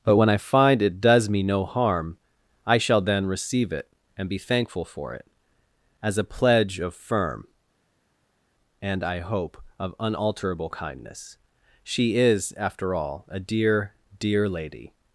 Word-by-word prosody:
But 105 -2 +6
when 110 0 +7
I 105 - +4
find 135 +1 +5
it 95 -2 0
does 120 -2 +7
me 100 -2 0
no 100 -1 0
harm, 85 -9 -1 0.5
I 115 +2 +6
shall 105 -2 +3
then 100 0 +1
receive 95 +2 -2
it - - -6 0.3
and 95 -1 -6
be 100 - -3
thankful 110 -4 -2
for - - -10
it, - - -14 0.8
as 105 -1 -2
a 105 - +2
pledge 110 -7 +3
of 90 0 -5
firm, - - -3 1.4
and, 95 -2 -3
I 90 0 -3
hope, 95 +1 -5 0.2
of 95 -3 -6
unalterable 100 -6 -3
kindness. - - -12 0.5
She 120 -3 0
is, 115 -6 +3
after 95 -1 -3
all, - - -5
a 95 - -8
dear, 105 +1 0 0.3
dear 105 -1 +1
lady. 80 -5 -9
100 Hz, 150 wpm, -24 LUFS, 95-110 Hz, 1.4 s, when